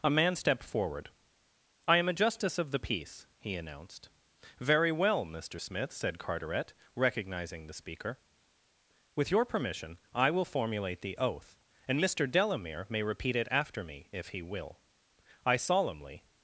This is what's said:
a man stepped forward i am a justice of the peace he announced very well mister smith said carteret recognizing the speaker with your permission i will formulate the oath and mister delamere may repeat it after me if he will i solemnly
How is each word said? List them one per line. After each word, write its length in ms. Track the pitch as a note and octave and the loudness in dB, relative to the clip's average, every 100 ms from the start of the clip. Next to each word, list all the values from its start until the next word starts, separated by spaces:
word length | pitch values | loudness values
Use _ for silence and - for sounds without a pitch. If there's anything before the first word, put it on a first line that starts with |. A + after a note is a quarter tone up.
a 60 | D3+ | 4
man 260 | D3+ E3+ | 4 4
stepped 280 | F3+ - C3 | 2 2 2
forward 480 | - A#2+ F2+ D2 - _ _ _ _ _ _ _ - | 0 -2 0 -4 -10 _ _ _ _ _ _ _ 2
i 100 | E3+ | 4
am 120 | F3 | 4
a 40 | |
justice 440 | F3 A3 - F#3 - | 4 2 2 -2 0
of 140 | D3+ | -2
the 80 | C3+ | -2
peace 480 | - G2 - - - _ | 0 -4 -4 -16 -20 _
he 180 | G#2+ F#2 | -6 -4
announced 520 | D#2+ C#2+ E2 - - _ _ _ - - | -6 -12 -14 -18 -20 _ _ _ -20 -4
very 360 | B2 D3+ E3 | 2 4 4
well 320 | D#3 G3 F#3 E2+ | 4 2 2 -2
mister 340 | D#2+ - E2+ | -8 -8 -10
smith 340 | - F#2 B2 | -6 -4 -4
said 280 | - G2+ E2+ | -2 -4 -2
carteret 520 | - E2+ D#2 F#2+ - - - | -4 -4 -2 -2 -4 -12 -14
recognizing 720 | - B2+ A#2 F#2+ F2+ F2 E2 D#2 | 0 0 0 -6 -6 -6 -8 -12
the 80 | |
speaker 460 | - - D#2+ G#2+ B2+ _ _ _ _ _ _ _ _ _ - | -12 -12 -8 -8 -8 _ _ _ _ _ _ _ _ _ -2
with 160 | C#3+ | 4
your 120 | G3+ | 4
permission 540 | B3 G3 G#2+ E2 D#2+ E2+ _ | 4 0 0 -2 -8 -12 _
i 160 | A#2+ C3+ | 2 4
will 160 | F3 F3 | 4 0
formulate 560 | C#3 A2+ G#2+ F#2+ F2+ | 0 0 0 -2 -4
the 160 | - - | -6 0
oath 400 | B2+ D#2 - - _ _ - | -2 -2 -12 -20 _ _ -2
and 120 | C3+ | 2
mister 280 | F#3 - C3+ | 2 2 2
delamere 580 | E3+ G#3+ D3 E2+ D#2 G2 | 2 2 0 -4 -6 -2
may 140 | A2 | -2
repeat 340 | G#2+ A2 B2+ A#2+ | 0 0 0 0
it 120 | A#2 | 2
after 340 | C3 D3+ - | 0 0 -6
me 240 | E2 C#2+ - | -8 -12 -10
if 160 | F#2+ - | -10 -8
he 140 | F#2+ | -8
will 360 | F2 G2 D2 - _ _ _ _ _ - | -6 -6 -8 -12 _ _ _ _ _ -2
i 120 | B2+ | 2
solemnly 720 | B2 - F#3 D3+ D2+ C#2+ D2 _ _ | 2 4 2 2 -4 -10 -14 _ _